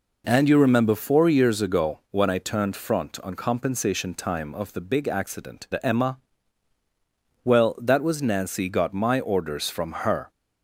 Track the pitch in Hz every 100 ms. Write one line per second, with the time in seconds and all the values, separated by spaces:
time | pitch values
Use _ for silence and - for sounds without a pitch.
0 | _ _ - 123 143 147 135 123 110 107
1 | - 143 170 143 123 104 101 90 78 76
2 | _ 98 98 92 - 107 101 98 - 104
3 | 73 - - 87 - 123 135 127 107 92
4 | 92 85 98 85 76 78 101 95 90 135
5 | 143 92 92 - - 57 - 92 127 113
6 | 131 131 _ _ _ _ _ _ _ _
7 | _ _ _ _ 123 120 110 - 120 139
8 | 156 151 135 98 95 - 92 95 82 98
9 | 113 131 - 95 78 73 - - 82 82
10 | 113 82 - _ _ _